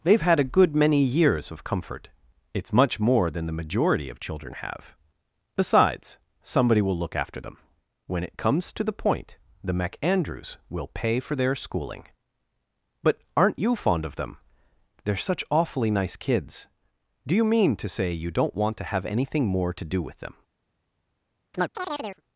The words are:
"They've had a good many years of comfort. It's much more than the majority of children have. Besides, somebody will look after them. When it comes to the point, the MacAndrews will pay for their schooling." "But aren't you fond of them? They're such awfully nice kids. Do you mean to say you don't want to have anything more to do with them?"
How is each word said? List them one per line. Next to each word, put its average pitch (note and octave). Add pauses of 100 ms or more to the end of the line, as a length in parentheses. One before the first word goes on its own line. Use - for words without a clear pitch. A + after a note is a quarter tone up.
"They've G3+
had E3+
a C3+
good F3
many D3
years B2+
of D#2+
comfort. - (460)
It's -
much B2+
more G#2+
than E2
the D#2+
majority F#2
of -
children D2
have. - (640)
Besides, D3+ (220)
somebody A#2
will F#2+
look E2+
after C2+
them. - (500)
When F2
it -
comes C#3
to -
the G3+
point, - (240)
the F#2
MacAndrews F2+ (120)
will E2
pay A#2
for -
their C3
schooling." C#2 (960)
"But - (140)
aren't F#3
you A#3
fond E2+
of D2
them? B1+ (680)
They're G2+
such -
awfully D3
nice G2
kids. - (580)
Do C#3+
you A3+
mean G#3+
to G2
say F2+
you E2+
don't -
want G#2
to F#2
have G2
anything C3
more F2+
to -
do E2+
with -
them?" - (2000)